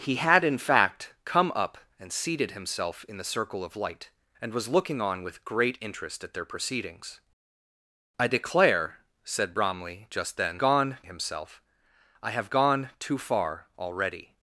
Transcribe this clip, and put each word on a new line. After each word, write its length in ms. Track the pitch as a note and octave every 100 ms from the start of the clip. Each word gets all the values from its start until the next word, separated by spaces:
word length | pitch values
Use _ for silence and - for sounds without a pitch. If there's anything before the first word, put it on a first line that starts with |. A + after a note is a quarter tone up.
He 140 | -
had, 280 | B2 D#3+ F3+
in 140 | E3 C3
fact, 560 | - B2+ F#2+ - - _
come 260 | - E3+ F3+
up 240 | A2 F#2+ - - _
and 120 | F#2
seated 400 | - - D#3+ G#2+
himself 540 | G2+ F#2 - F2 - -
in 100 | G2+
the 60 |
circle 400 | F#2 A#2 G#2+ G2+
of 120 | F2
light, 340 | G#2+ F#2+ E2 - _ _ _
and 100 | A#2
was 160 | A#2 A2+
looking 320 | E3 F#3 C#3
on 220 | G#2 F#2
with 240 | F2+ -
great 320 | - A2+ A#2+ B2+
interest 440 | A2 - D#2 -
at 100 | F2+
their 100 | F#2
proceedings. 800 | E2+ F2 - B2+ G2 E2 - - _ _ _ _ _ _ _ _ _ -
"I 100 | B2
declare," 800 | B2 - E3+ F#3 F#2 D#2+ - _ _
said 300 | - - G2
Bromley, 540 | F2 G2 F#2 F2 F#2 A2
just 300 | G2 F2 -
then, 240 | F2+ F2
gone 400 | C3+ C#3 C3+ B2+
himself, 580 | F#2+ F2 - D#2 D#2 - _ _ _ _ _ _
"I 80 | A2
have 220 | A#2 G#2
gone 400 | C3 C#3 C#3 C3 _
too 180 | - C3+
far 520 | - A2+ E2 D#2+ - -
already. 560 | F2+ F2+ F#2+ E2+ - _